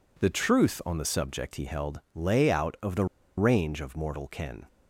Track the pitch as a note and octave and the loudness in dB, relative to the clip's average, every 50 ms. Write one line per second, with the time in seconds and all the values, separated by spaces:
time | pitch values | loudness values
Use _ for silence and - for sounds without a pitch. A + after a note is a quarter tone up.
0 | _ _ _ _ - F#2+ - - - - B3 C4+ F#3 B2 - - - F2 E2+ D#2+ | _ _ _ _ 0 0 2 0 2 4 6 6 6 4 2 -4 -6 -4 -4 -2
1 | D2 - - - D2 C2+ C2 - B1+ - - - C#2+ B1+ - D2 C#2+ D2 D2 - | -2 -2 0 -2 -2 -2 -4 -6 -8 -6 -6 -8 -8 -6 -4 -4 -4 -6 -6 -10
2 | _ _ _ E2+ E2 F2+ G#2+ C3 D3 D3 F#2 D2+ D2+ E2+ - _ - G#2 F2 G2+ | _ _ _ -4 -2 2 2 4 4 4 2 2 0 -2 -6 _ -6 -4 0 0
3 | G2 F#2 _ _ _ _ _ - G2 A#2 C3 G#2 E2 D2+ D2+ D2 D2+ C2+ - D#2 | 0 0 _ _ _ _ _ 2 4 4 4 4 2 0 -2 -4 -6 -8 -6 -6
4 | D#2 D#2 C#2+ D2 C#2 - - - E2+ C2+ A#1 G1+ - - _ _ _ | -6 -4 -4 -6 -8 -10 -8 -8 -8 -8 -8 -12 -16 -20 _ _ _